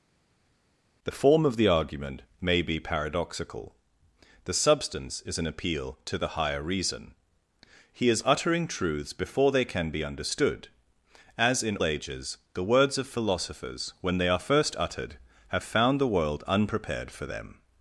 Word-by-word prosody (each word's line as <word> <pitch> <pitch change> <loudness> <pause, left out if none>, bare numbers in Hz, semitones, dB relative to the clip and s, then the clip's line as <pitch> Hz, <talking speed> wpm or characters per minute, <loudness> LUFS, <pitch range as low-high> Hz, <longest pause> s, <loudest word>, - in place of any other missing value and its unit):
The - - -7
form 150 +3 +7
of 125 -5 -1
the 110 -2 +5
argument 70 -5 0 0.2
may 90 -1 +3
be 80 -2 -2
paradoxical; - - -5 0.7
the 90 - -5
substance 90 - +2
is - - -5
an 85 - -2
appeal 75 -4 -5
to - - -4
the - - -4
higher 70 0 -1
reason. 90 +1 -3 0.8
He 125 -1 +3
is 115 -1 +3
uttering 170 +4 +3
truths 75 - -3
before 140 +1 +2
they 130 -2 +3
can 85 -8 -3
be 75 0 -3
understood, 70 -1 -2 0.7
as 120 +1 +4
in 105 -3 -2
ages 65 -4 -3 0.2
the 90 - -4
words 135 +6 +5
of 135 - -3
philosophers, 110 -9 -4
when 90 0 0
they 90 0 +2
are 90 0 +3
first 150 +5 +2
uttered, - - -5 0.3
have - - -2
found 125 +6 +3
the 140 - +3
world 75 - 0
unprepared 95 -11 -1
for - - -10
them. - - -10
95 Hz, 150 wpm, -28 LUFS, -, 0.8 s, form